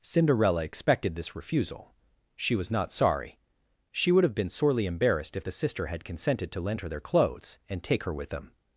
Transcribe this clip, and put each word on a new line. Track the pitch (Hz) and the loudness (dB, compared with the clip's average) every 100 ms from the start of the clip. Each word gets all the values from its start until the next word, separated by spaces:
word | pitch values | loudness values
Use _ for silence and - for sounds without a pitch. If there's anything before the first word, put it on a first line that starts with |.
Cinderella | - 170 160 120 104 85 | 2 2 4 4 4 2
expected | 80 - - 131 98 | 0 -2 0 0 0
this | 82 - | -4 -8
refusal. | - - 156 95 - - _ _ _ _ | -10 -4 -2 -2 -6 -16 _ _ _ _
She | - - | -8 -2
was | 110 87 | -2 0
not | 107 87 | -2 -2
sorry; | - 110 73 60 _ _ _ _ _ _ | 4 4 2 -4 _ _ _ _ _ _
she | - 180 | -2 4
would | 180 | 4
have | 175 | 4
been | 107 92 | 0 -2
sorely | - 147 123 | 0 2 2
embarrassed | 95 85 123 80 73 | 0 2 2 2 -2
if | 98 | -6
the | 92 | -2
sister | 87 151 - 80 | 0 0 -2 -6
had | 82 - | -6 -8
consented | 85 - 127 85 | -2 0 0 -4
to | 95 | -4
lend | 90 113 | -4 -4
her | 85 | -6
their | 76 | -8
clothes, | - 170 113 - - - _ | 0 2 2 -2 -10 -12 _
and | 92 | -8
take | - 113 | -2 -2
her | - | -2
with | 73 69 | -6 -6
them. | 69 - _ _ | -8 -10 _ _